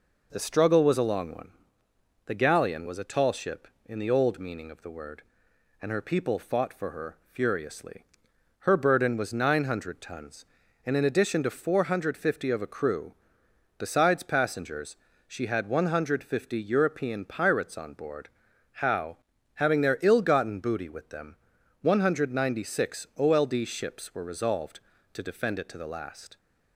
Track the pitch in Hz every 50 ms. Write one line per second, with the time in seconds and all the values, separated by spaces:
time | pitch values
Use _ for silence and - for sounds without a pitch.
0 | _ _ _ _ _ _ - 101 - - - 156 160 165 165 165 151 147 131 127
1 | 120 110 104 95 87 80 80 80 80 90 _ _ _ _ _ _ _ _ _ _
2 | _ _ _ _ _ - 110 101 127 143 165 170 135 98 80 78 85 76 90 95
3 | 98 - - 139 139 127 117 - - 87 82 - - - _ _ _ - 113 107
4 | 107 110 123 135 131 123 98 95 92 90 85 82 80 80 78 _ _ 87 82 82
5 | 76 73 76 - _ _ _ _ _ _ _ _ _ _ _ _ - 104 110 107
6 | - - 170 180 175 131 110 92 - - - 117 127 - - - 101 85 - -
7 | 80 80 - _ _ _ _ - 127 120 101 82 76 73 - - - 50 - -
8 | _ _ _ _ _ _ _ _ _ _ _ _ - 180 190 160 131 139 135 127
9 | 127 123 120 110 107 98 117 117 123 139 151 156 143 135 123 104 - 90 82 _
10 | - - 87 80 76 71 - - - _ _ _ _ _ _ _ _ 127 135 143
11 | 139 143 131 180 202 - - 160 143 123 - - - 165 180 196 180 - 180 180
12 | 156 160 139 - - 160 147 - - 131 123 107 104 - - - - 131 98 78
13 | - 87 - _ _ _ _ _ _ _ _ _ _ _ _ _ 104 - - 147
14 | 160 175 180 165 - - 156 135 127 120 - 95 87 - 76 76 73 - - _
15 | _ _ _ _ _ _ - - 127 107 117 113 101 101 120 156 180 170 160 170
16 | 165 139 147 135 - - 135 123 - _ 123 113 107 101 117 139 156 151 - -
17 | 143 123 113 104 95 - - - 165 190 165 110 85 - - - 78 76 71 -
18 | 78 76 73 73 71 - _ _ _ _ _ _ _ _ _ - 143 131 113 92
19 | 80 80 85 _ _ _ _ _ _ _ _ - 143 156 156 147 143 139 131 -
20 | - 196 226 240 185 165 147 135 117 110 104 95 - 120 113 98 92 78 76 78
21 | - _ - 76 76 76 - _ _ _ _ _ _ _ _ _ - 151 190 208
22 | 190 190 175 139 147 127 123 131 135 131 120 113 98 - - - 117 - - -
23 | - _ _ - 139 151 160 151 147 131 127 120 117 - - - - 82 - -
24 | - - _ 92 87 87 87 - 113 117 107 87 76 - - - _ _ _ _
25 | _ _ _ - 98 90 85 - - 113 104 92 90 - - 85 82 78 82 82
26 | 73 71 - - - - - _ _ _ _ _ _ _ _